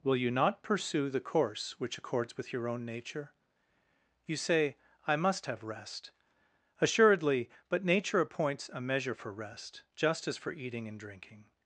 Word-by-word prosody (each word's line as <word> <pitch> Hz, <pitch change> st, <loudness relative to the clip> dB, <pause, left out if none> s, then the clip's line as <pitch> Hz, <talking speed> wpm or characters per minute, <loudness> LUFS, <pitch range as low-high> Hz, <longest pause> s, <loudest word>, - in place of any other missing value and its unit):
Will 135 Hz, -2 st, +4 dB
you 125 Hz, -1 st, +1 dB
not 195 Hz, +11 st, +2 dB
pursue 180 Hz, -9 st, 0 dB
the 135 Hz, -1 st, -1 dB
course -, -, -1 dB
which -, -, -4 dB
accords 120 Hz, -2 st, -3 dB
with -, -, -8 dB
your 120 Hz, -2 st, -3 dB
own 120 Hz, 0 st, -4 dB
nature? 120 Hz, +6 st, -8 dB, 0.9 s
You 160 Hz, -, -3 dB
say, 155 Hz, -2 st, +2 dB, 0.3 s
"I 150 Hz, -, +4 dB
must 190 Hz, +5 st, +1 dB
have 115 Hz, -, -5 dB
rest." 110 Hz, -2 st, -10 dB, 0.7 s
Assuredly; 155 Hz, -, +6 dB, 0.2 s
but 180 Hz, +1 st, 0 dB
nature 185 Hz, +3 st, +4 dB
appoints 150 Hz, -3 st, -1 dB
a -, -, -7 dB
measure 130 Hz, -1 st, -1 dB
for 115 Hz, 0 st, -10 dB
rest, 105 Hz, 0 st, -12 dB
just 160 Hz, +1 st, +1 dB
as -, -, -2 dB
for -, -, -6 dB
eating 125 Hz, -6 st, -8 dB
and 105 Hz, 0 st, -12 dB
drinking. 105 Hz, +1 st, -16 dB
135 Hz, 165 wpm, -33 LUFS, 120-160 Hz, 0.9 s, Assuredly